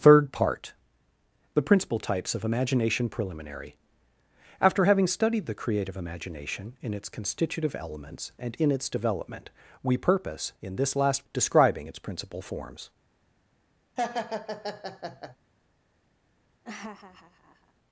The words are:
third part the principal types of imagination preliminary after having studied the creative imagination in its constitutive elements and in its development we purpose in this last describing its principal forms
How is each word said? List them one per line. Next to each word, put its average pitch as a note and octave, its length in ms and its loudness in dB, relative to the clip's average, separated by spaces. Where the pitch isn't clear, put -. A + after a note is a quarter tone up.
third D3 300 10
part - 420 -2
the D3 80 4
principal C3+ 380 4
types - 340 -2
of G2+ 100 -4
imagination A#2 640 0
preliminary D2+ 680 -8
after F#3 260 4
having F#3+ 200 6
studied A3 400 0
the A2 80 -4
creative G2+ 420 -2
imagination F2 840 -8
in G#2+ 140 -4
its G2+ 120 -8
constitutive - 680 -4
elements E2 640 -10
and A#2+ 160 -6
in D3 160 4
its C3+ 180 -2
development G#2 600 -4
we B2+ 140 2
purpose F3+ 600 0
in F#2+ 180 -8
this C3 180 -2
last C#3 380 0
describing G2+ 560 4
its D#2 100 -14
principal F#2 460 -8
forms - 480 -10